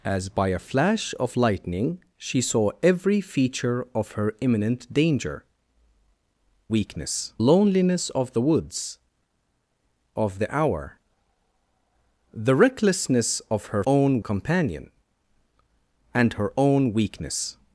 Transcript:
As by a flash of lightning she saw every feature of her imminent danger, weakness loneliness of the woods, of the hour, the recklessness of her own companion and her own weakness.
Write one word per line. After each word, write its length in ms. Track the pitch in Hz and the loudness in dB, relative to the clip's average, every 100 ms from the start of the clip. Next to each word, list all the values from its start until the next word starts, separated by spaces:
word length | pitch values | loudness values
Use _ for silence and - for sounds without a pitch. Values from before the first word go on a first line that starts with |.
As 260 | 104 98 95 | -2 -4 -2
by 180 | - 98 | -2 0
a 120 | 90 | -2
flash 540 | - 131 175 220 - - | -2 0 2 0 -4 -6
of 180 | 123 | -4
lightning 640 | 123 120 95 - 87 135 180 _ _ | 0 0 0 -4 -2 -2 -4 _ _
she 240 | - 131 | -4 -2
saw 300 | - 117 104 - | 0 0 0 2
every 380 | 170 180 190 208 | 2 2 0 0
feature 680 | - - 131 - 127 123 - | 0 0 0 0 -2 -4 -4
of 200 | 110 107 | -4 -4
her 220 | - 104 - | -2 -2 0
imminent 520 | 131 113 104 123 - | 0 2 0 -4 -2
danger, 500 | 127 165 127 78 71 _ _ _ _ _ _ _ _ _ _ _ _ _ | 0 2 0 -2 -10 _ _ _ _ _ _ _ _ _ _ _ _ _
weakness 640 | 110 98 - 69 - - - | -2 -2 -6 -6 -8 -8 -2
loneliness 720 | 117 175 208 185 185 180 - | 4 4 4 4 2 0 -2
of 220 | 135 123 | -4 -2
the 80 | 117 | 0
woods, 580 | 135 143 76 - - - _ _ _ _ _ _ _ _ _ _ _ - | 2 0 -2 -10 -12 -14 _ _ _ _ _ _ _ _ _ _ _ -4
of 220 | 107 95 | -2 -2
the 180 | 107 139 | -4 0
hour, 440 | 156 85 69 - _ _ _ _ _ _ _ _ _ _ _ _ _ | 0 -2 -8 -18 _ _ _ _ _ _ _ _ _ _ _ _ _
the 220 | 113 110 | -4 0
recklessness 840 | 135 254 262 202 180 - 123 110 - - | 4 4 4 0 0 0 0 0 -6 -4
of 180 | 107 - | -6 -2
her 160 | 104 98 | -2 2
own 360 | 139 139 131 | 2 2 0
companion 720 | 98 101 - 180 139 73 - _ _ _ _ _ _ _ _ _ _ _ _ | -2 -4 -2 -2 -2 -6 -14 _ _ _ _ _ _ _ _ _ _ _ _
and 200 | 123 120 | 0 0
her 200 | - 101 - | 0 -4 2
own 360 | 139 139 131 | 2 4 2
weakness. 640 | 104 104 - 76 - - - _ | 0 -2 -4 -8 -6 -8 -12 _